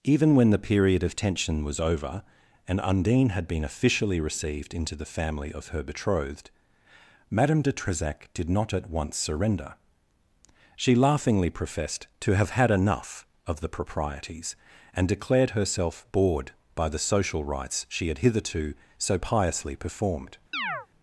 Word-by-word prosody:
Even 150 +2 +6
when 120 -4 +8
the 100 -1 +3
period 95 -3 +4
of 90 - -1
tension 80 -6 0
was 75 0 -4
over, 80 -4 -2 0.4
and 95 +2 0
Undine 105 +8 +4
had 90 -4 -3
been 80 -3 -3
officially 105 - +2
received 75 -1 -4
into 80 -3 -4
the 75 +1 -9
family 75 -2 -5
of - - -11
her - - -5
betrothed, 70 +1 -3 0.8
Madame 150 +2 +4
de 140 -1 +2
Trezac 80 - -4
did 80 - -5
not 105 +4 +1
at 95 -1 -3
once 80 -2 -4
surrender. 100 +5 -1 1.0
She 125 - +4
laughingly 120 - +4
professed - - -5
to - - +2
have 105 +2 +3
had 125 -3 +5
enough 100 0 0 0.2
of - - -5
the - - -4
proprieties, 80 +2 -6 0.4
and 90 +1 +2
declared 130 +5 +3
herself 95 -1 -1
bored 90 -9 +2 0.2
by 80 -2 -1
the 80 +1 -5
social 85 -2 +1
rites 70 -2 -3
she - - -3
had 80 - -3
hitherto 100 - +1 0.2
so - - +1
piously 70 - 0
performed. - - -5
90 Hz, 150 wpm, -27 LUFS, 80-105 Hz, 1.0 s, when